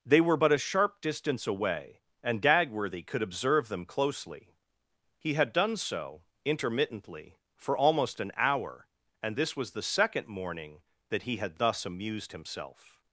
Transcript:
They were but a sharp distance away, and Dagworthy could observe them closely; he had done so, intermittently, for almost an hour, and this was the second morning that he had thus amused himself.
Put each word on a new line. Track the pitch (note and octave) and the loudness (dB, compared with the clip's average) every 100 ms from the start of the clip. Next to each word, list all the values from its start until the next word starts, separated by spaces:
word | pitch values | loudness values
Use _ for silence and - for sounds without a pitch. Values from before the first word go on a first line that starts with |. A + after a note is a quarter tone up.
They | A#2 D3+ | 8 6
were | E3+ | 8
but | D#3 D#3 | 6 6
a | C#3+ | 6
sharp | - F#3+ G3+ _ | 4 2 2 _
distance | D#3 D3 D#3 B2+ - | -6 -2 -2 -2 -2
away, | G2 G2+ D#2+ C#2 - _ _ | 0 0 0 -6 -20 _ _
and | - A2+ | -4 2
Dagworthy | C#3+ E3+ D#3+ G#2+ G2+ F2 | 4 4 2 -2 -4 -6
could | E2+ B2+ | -6 -4
observe | G#2+ F2 C3 D3+ A2+ | -4 -2 2 2 0
them | F#2+ | -8
closely; | F2 - C#3 - F2 D2 _ _ _ _ _ _ _ _ | -6 -2 -2 -2 -12 -14 _ _ _ _ _ _ _ _
he | D#3 | -4
had | D3 C3 | 2 2
done | E3 G#3+ A3 | 2 0 -2
so, | - E2+ C#2 D#2 _ _ | -4 -6 -8 -14 _ _
intermittently, | C#3 D3+ B2 A#2 D#3 A2 - D#2+ D2+ _ _ | -4 -2 -2 0 -2 -4 -12 -14 -16 _ _
for | _ - C#3 | _ -4 4
almost | C#3+ D#3 B2 - | 4 4 -2 -4
an | G2 - | -8 -2
hour, | B2+ C#3 E2+ B1 _ _ _ _ | 0 0 -4 -12 _ _ _ _
and | A2 | -6
this | G#2+ D#3+ - | -2 -4 -4
was | A#2 | -6
the | A2 | -6
second | - - G#3+ C#3+ - | -4 0 0 0 -6
morning | G2 F#2 E2 D2+ D2+ _ _ _ | -6 -6 -6 -10 -16 _ _ _
that | G#2 | -4
he | B2 G#2+ | -2 -4
had | G2+ E2 | -6 0
thus | A#2 G#2+ | 0 0
amused | G2 F2+ G#2+ G#2+ - | -8 -6 -6 -8 -10
himself. | E2+ D#2 F2+ C#2+ - - _ _ | -14 -10 -10 -12 -14 -20 _ _